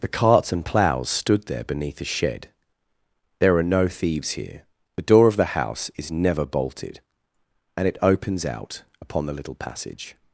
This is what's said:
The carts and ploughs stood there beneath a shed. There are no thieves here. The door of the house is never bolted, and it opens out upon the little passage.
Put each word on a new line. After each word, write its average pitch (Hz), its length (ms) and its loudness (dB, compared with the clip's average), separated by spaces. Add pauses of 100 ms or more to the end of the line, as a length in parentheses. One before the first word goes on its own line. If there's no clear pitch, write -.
The 110 60 -6
carts - 440 4
and 85 140 -4
ploughs 73 460 2
stood - 360 0
there 58 180 -8
beneath 73 360 -6
a 73 60 -8
shed. - 420 -4 (920)
There 92 180 6
are 82 60 2
no 92 260 2
thieves 80 420 -4
here. - 320 -12 (320)
The - 60 -6
door 113 260 8
of 104 80 2
the 98 100 4 (100)
house 60 420 -4
is 69 120 -10
never 80 360 0
bolted, 65 560 -6 (760)
and 92 100 0
it 92 160 0
opens 95 440 2
out 55 380 -10 (180)
upon 76 240 -4
the 73 80 -6
little 69 200 -10
passage. - 640 -14 (180)